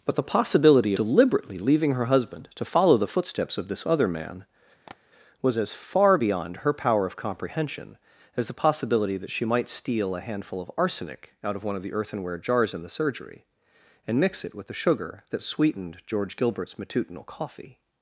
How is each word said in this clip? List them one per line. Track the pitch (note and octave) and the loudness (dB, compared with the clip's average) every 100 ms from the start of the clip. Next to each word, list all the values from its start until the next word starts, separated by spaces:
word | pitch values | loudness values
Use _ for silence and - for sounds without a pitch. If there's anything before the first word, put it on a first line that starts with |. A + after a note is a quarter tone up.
But | - | 0
the | C#3+ | -2
possibility | C#3 G#3 A3+ E3+ D3+ C3+ G#2+ | 0 0 2 6 8 8 6
deliberately | G2 A2 D#3+ C4+ F3 - F#2 | 0 4 4 6 2 -2 -4
leaving | G#2+ D3+ D3+ | 0 2 2
her | B2+ | 0
husband | A#2+ C3+ A2+ F2 - | 2 2 2 -10 -16
to | - | -10
follow | - E3 F#3 A#2+ | 0 4 6 6
the | G2+ | 4
footsteps | - - - F2 - | -2 -4 -4 -4 -6
of | F#2+ | -6
this | F#2+ | -6
other | D#3+ D#3+ G#2 | 0 2 2
man, | D#2+ D#2+ F#2 - _ _ _ - - _ _ _ _ | 0 -8 -12 -18 _ _ _ -20 -20 _ _ _ _
was | C3 A2+ | 0 0
as | G#2 | -2
far | - - F#3 G3+ | -6 -2 4 6
beyond | F3+ A2+ F#2 E2+ F2+ | 6 4 0 -4 -4
her | C#3 | -2
power | C#3+ B2+ G#2+ | 0 2 2
of | F#2 - | 2 -4
comprehension | A2 F#2 F2+ - D3+ - G#1 G#2 _ _ _ - | -8 -6 -6 -4 -6 -8 -14 -20 _ _ _ -6
as | A#2 | -6
the | |
possibility | - D#3 D3 A#2+ A2+ G2+ F#2+ | 0 0 2 0 0 0 -2
that | F#2 | -6
she | - | -4
might | A2+ A#2+ - | 0 0 0
steal | - - A2+ G2 | -6 -2 -2 -2
a | F2+ | -4
handful | F#2+ G2+ - F#2+ | -6 -8 -8 -8
of | F2+ - | -6 -2
arsenic | F3+ - E2 B1+ - _ | -2 -2 -8 -12 -20 _
out | G#2 G2 | -6 -4
of | |
one | G#2 | -4
of | G2 | -6
the | F#2 | -4
earthenware | G#2+ G#2+ G#2+ F2+ F2 | -6 -4 -6 -6 -6
jars | G2+ B2 A2 | 0 2 2
in | E2+ | -2
the | E2+ | -10
surgery, | - D#3 B2 G1+ G1+ _ _ _ _ _ _ - | -4 -4 -4 -14 -18 _ _ _ _ _ _ -2
and | A#2+ | 0
mix | F#3+ - | 0 -2
it | F2 | -8
with | G2+ - | -10 -12
the | |
sugar | - - B2+ E2+ G2+ _ | -2 0 0 -4 -12 _
that | A2+ | -6
sweetened | - - D#3 G2+ F2+ F2 - | -6 0 0 0 -10 -12 -6
George | G#2+ G2 - | -4 -4 -2
Gilbert's | A#2+ G2+ F2 - | -2 -2 -8 -10
matutinal | - B2+ - E2+ | -4 -4 -4 -10
coffee. | - - D3 - - - _ _ | -14 -10 -10 -10 -18 -20 _ _